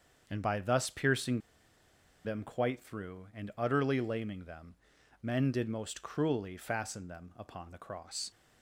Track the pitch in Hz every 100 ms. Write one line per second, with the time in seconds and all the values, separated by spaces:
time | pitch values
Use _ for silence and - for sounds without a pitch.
0 | _ _ _ 104 101 104 95 127 - -
1 | 135 127 - 120 - _ _ _ _ _
2 | _ _ 107 107 101 - 120 131 - 110
3 | 92 92 95 107 104 - 120 139 135 131
4 | 113 113 107 95 87 80 85 - _ _
5 | _ - 113 123 135 123 113 110 107 -
6 | - - 156 123 95 92 - 113 107 107
7 | 90 85 90 - 107 92 85 87 - 90
8 | 85 - - _ _ _